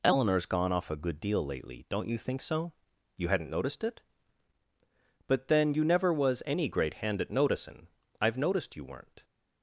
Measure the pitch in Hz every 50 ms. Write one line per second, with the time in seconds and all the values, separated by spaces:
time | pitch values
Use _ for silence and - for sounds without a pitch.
0 | - 196 180 139 123 104 95 92 - - - 90 90 92 90 90 - - 80 78
1 | 78 85 80 73 - 101 104 95 76 69 69 65 60 62 64 60 - _ 98 104
2 | 92 98 117 113 - - 127 131 - - 156 156 170 175 _ _ _ _ _ _
3 | _ _ _ - 87 82 98 87 80 69 80 - - 143 - - - 233 - -
4 | _ _ _ _ _ _ _ _ _ _ _ _ _ _ _ _ _ _ _ _
5 | _ _ _ _ _ - 135 131 - - 151 151 151 151 143 151 151 156 175 180
6 | 190 180 165 151 139 131 127 - - - 143 180 165 104 82 90 80 78 - -
7 | - 107 104 90 90 - 98 127 147 135 101 - - - - - - - _ _
8 | _ _ _ _ 107 113 113 127 139 175 196 175 - - - - 69 65 67 58
9 | - _ _ - - _ _ _ _ _ _ _